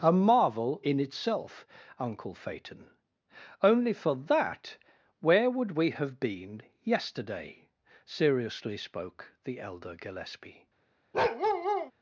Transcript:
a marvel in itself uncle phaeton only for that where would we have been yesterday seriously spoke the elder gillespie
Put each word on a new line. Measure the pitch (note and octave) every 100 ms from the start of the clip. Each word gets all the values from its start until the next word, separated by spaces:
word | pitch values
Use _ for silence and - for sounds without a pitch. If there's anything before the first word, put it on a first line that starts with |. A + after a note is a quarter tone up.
a | D#3+
marvel | F#3 G3+ B3 E3+ A2 A#2+ D3+
in | C#3+ C#3
itself | C#3 - A3+ G3+ - - - - - -
uncle | B2 G#2+ G2+
phaeton | F2 - D#2+ - - - _ _ _ _ - - -
only | G3 A#3 A#3+
for | G3+ E3
that | C3 C#3+ D4+ D3 - - - _ _ _ _
where | D#3+ F#3 B3
would | B3+ A3+
we | D#3 E3
have | - C#3+ B2+
been | A#2+ F#2+ F#2+ G#2+ - _
yesterday | - A#2 - - A2 F#2 D2 - _ _ _ -
seriously | _ - D#3 C3 A2+ - A#2 G#2
spoke | - - F2+ - - _
the | - B2
elder | G2+ F2+ F#2 F2
gillespie | G2+ F#2 E2+ - - - _ _ _ _ _ - A4+ A#3 G#4 F#4 F4+ G4+ C4+ _